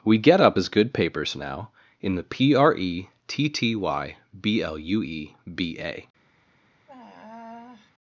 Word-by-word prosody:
We 110 0 +5
get 110 - +7
up - - +6
as 90 -2 0
good 105 +6 +2
papers 85 - -2
now 70 0 -10 0.3
in 95 -2 -2
the 85 - -6
P 135 +3 +2
R 145 +3 +6
E 90 +1 -6 0.2
T 150 +2 -1
T 115 -6 -1
Y 100 - -4 0.2
B 105 +3 0
L 80 -2 -6
U 100 +8 -3
E 75 -2 -10 0.2
B 85 -1 -5
A - - -9
95 Hz, 155 wpm, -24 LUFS, 80-110 Hz, 0.3 s, get